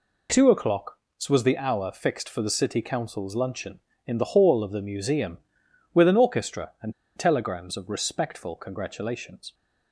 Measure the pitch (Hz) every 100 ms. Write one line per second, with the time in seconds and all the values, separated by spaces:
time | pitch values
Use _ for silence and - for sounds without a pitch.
0 | _ _ - - 269 208 - 101 - _
1 | _ _ - 139 123 135 139 110 95 -
2 | 113 - - - 107 - 135 120 - 127
3 | 113 - 98 110 127 120 - 90 _ _
4 | - 117 123 202 190 123 104 104 101 101
5 | 104 151 98 85 _ _ _ _ _ 175
6 | 175 202 240 - - - 82 _ 110 -
7 | _ - 175 139 107 90 90 101 90 101
8 | - - 156 - 90 82 - 95 92 -
9 | 107 123 - 95 - _ _ _ _